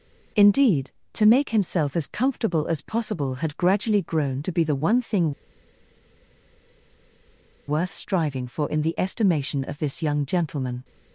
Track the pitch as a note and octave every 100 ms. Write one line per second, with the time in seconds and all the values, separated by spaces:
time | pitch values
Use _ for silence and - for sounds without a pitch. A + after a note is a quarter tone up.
0 | _ - _ - G3+ A#3 C4+ D3 C3+ _
1 | - - G#3+ B3 C#4+ A3 F#3 F3 D3 E3+
2 | - - C4 - E3+ D#3+ D#3+ - - A3+
3 | A3+ E3+ C3+ B2+ D#3 - F3 G3+ A3+ G#3
4 | E3 D#3+ C#3 C3 D3+ E3 D#3 C3+ D#3 A#3+
5 | - G3 E3 C#3 _ _ _ _ _ _
6 | _ _ _ _ _ _ _ _ _ _
7 | _ _ _ _ _ _ - D3+ F3+ -
8 | - F3+ D#3 C#3 B2 - D3 D#3 D#3 -
9 | F#3 - G3+ D#3 C#3 C#3 - - D3 -
10 | D#3 D3 C#3 F3+ E3 D3 B2+ B2 - _
11 | _